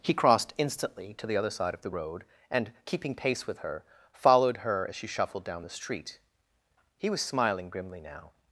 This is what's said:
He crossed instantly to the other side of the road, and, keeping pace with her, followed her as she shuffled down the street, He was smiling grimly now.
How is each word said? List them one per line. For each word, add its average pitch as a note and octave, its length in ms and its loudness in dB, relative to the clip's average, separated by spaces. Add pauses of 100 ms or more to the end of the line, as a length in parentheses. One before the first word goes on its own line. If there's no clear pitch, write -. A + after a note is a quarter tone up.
He - 140 2
crossed A#2 420 6
instantly G#2+ 580 -4
to - 120 -10
the G#2+ 100 0
other G#2 140 0
side F2+ 240 -4
of - 80 -20
the F#2+ 80 -6
road, E2+ 340 -8 (260)
and, A#2 220 -2 (140)
keeping D3+ 280 -4
pace B2+ 320 -2
with G2+ 120 -6
her, D2+ 260 -8 (300)
followed B2+ 440 6
her G2 300 -2
as - 80 -10
she A2 120 -8
shuffled F#2+ 360 -4
down E2+ 220 -8
the E2+ 60 -14
street, - 500 -10 (800)
He G#3 100 -2
was F#3+ 100 -2
smiling G2+ 500 0
grimly F#2 300 -8
now. D2+ 300 -16 (220)